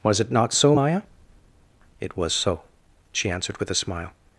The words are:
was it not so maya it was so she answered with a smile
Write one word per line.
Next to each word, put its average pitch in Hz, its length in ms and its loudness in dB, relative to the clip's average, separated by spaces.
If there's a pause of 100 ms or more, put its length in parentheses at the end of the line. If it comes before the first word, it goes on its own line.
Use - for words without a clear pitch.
was 107 160 4
it 113 120 0
not 113 200 2
so 143 240 4
maya 147 320 2 (1000)
it 95 160 -8
was 82 160 0
so - 300 -2 (480)
she - 180 -4
answered 90 320 -6
with 98 100 -4
a 92 40 -2
smile 87 380 -6 (260)